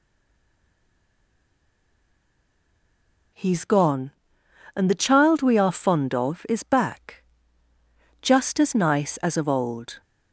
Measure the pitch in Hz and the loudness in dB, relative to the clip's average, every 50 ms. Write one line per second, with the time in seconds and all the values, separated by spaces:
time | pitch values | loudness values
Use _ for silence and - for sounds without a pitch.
0 | _ _ _ _ _ _ _ _ _ _ _ _ _ _ _ _ _ _ _ _ | _ _ _ _ _ _ _ _ _ _ _ _ _ _ _ _ _ _ _ _
1 | _ _ _ _ _ _ _ _ _ _ _ _ _ _ _ _ _ _ _ _ | _ _ _ _ _ _ _ _ _ _ _ _ _ _ _ _ _ _ _ _
2 | _ _ _ _ _ _ _ _ _ _ _ _ _ _ _ _ _ _ _ _ | _ _ _ _ _ _ _ _ _ _ _ _ _ _ _ _ _ _ _ _
3 | _ _ _ _ _ _ _ - - 190 180 165 - - 220 196 180 156 139 131 | _ _ _ _ _ _ _ -6 -2 -2 -2 -2 -2 0 2 4 4 2 0 -2
4 | 131 139 _ _ _ _ _ _ _ _ _ _ - - _ - 185 185 202 - | -8 -10 _ _ _ _ _ _ _ _ _ _ -20 -12 _ -2 0 0 0 -2
5 | - - 269 277 294 320 330 294 269 254 233 214 196 190 175 - - 196 180 151 | 2 2 4 4 6 4 2 2 2 2 2 4 2 0 -2 -2 0 0 0 2
6 | 139 127 - 123 123 135 170 - - - 226 214 - _ 269 262 208 123 80 - | 0 -2 -2 -2 -2 -4 -6 -8 -6 -6 -6 -6 -2 _ 0 0 0 -2 -8 -14
7 | _ - - - _ _ _ _ _ _ _ _ _ _ _ _ _ _ _ _ | _ -20 -20 -20 _ _ _ _ _ _ _ _ _ _ _ _ _ _ _ _
8 | _ _ _ _ - - 254 262 254 - - - 302 - - 226 180 156 147 147 | _ _ _ _ 0 2 2 2 2 -2 -2 -2 -2 0 0 0 0 2 0 0
9 | 147 - - - - 175 - 165 147 147 139 127 123 120 117 117 117 - - - | -2 -6 -10 -6 -6 -4 -4 -4 -2 -2 -2 -2 -2 -4 -8 -10 -14 -16 -20 -20
10 | _ _ _ _ _ _ | _ _ _ _ _ _